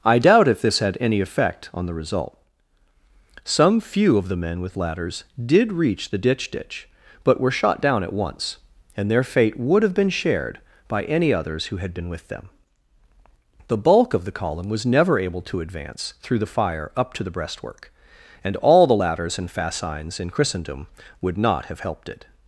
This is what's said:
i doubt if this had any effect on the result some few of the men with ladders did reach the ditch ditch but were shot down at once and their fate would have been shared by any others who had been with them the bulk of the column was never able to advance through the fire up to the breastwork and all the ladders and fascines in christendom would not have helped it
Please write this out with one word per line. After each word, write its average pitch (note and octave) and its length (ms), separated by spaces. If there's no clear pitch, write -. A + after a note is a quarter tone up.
i A#2 140
doubt F3+ 300
if A2 140
this A2 180
had G2 200
any A2 220
effect F#2+ 540
on F2+ 100
the F2 80
result D#2+ 420
some F#3+ 360
few G3 380
of F#2 120
the F#2 60
men E2+ 240
with F2+ 180
ladders E2+ 480
did G3 300
reach D#3 360
the G#2 80
ditch B2 320
ditch - 400
but - 160
were B2+ 120
shot - 300
down C3 200
at F2+ 120
once - 440
and G2+ 140
their A#2+ 120
fate A#2 360
would D#3+ 240
have G3 100
been G3 160
shared F#2 500
by G#2+ 160
any D#3 280
others D#2+ 360
who G2+ 100
had F2 160
been F2 160
with E2+ 200
them - 200
the A#2 100
bulk F#3+ 380
of F2 100
the G2 60
column F2 380
was A2 180
never C#3+ 320
able F2+ 240
to F#2 180
advance D#2+ 580
through A#2+ 200
the G#2 120
fire E2+ 460
up B2+ 160
to - 100
the F#2 80
breastwork - 640
and G2 120
all E3+ 320
the A2+ 120
ladders E2+ 400
and F2+ 140
fascines D#2+ 680
in F2 80
christendom E2 580
would F2+ 160
not G2+ 280
have - 160
helped - 260
it - 200